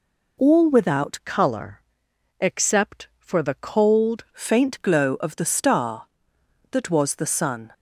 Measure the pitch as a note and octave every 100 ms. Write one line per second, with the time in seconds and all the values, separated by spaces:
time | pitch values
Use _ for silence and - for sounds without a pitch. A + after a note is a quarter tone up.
0 | _ _ _ _ C4+ E4 E4 B3+ F3+ C#3
1 | C#3+ - - - E3 G#2+ G2+ G2+ _ _
2 | _ _ _ _ F#3 - - G#3 G#3 -
3 | - _ _ F3+ D3 C3+ - A3 G#3 A3
4 | A3 A#3 _ - - A3+ C4+ - - D#3
5 | C#3 C3+ D#3 - E3+ - C#4 G3 A#2+ A2+
6 | - _ _ _ _ _ _ C4 G#3 D#3+
7 | C#3+ - D#3 - D#3 A#2+ A2 -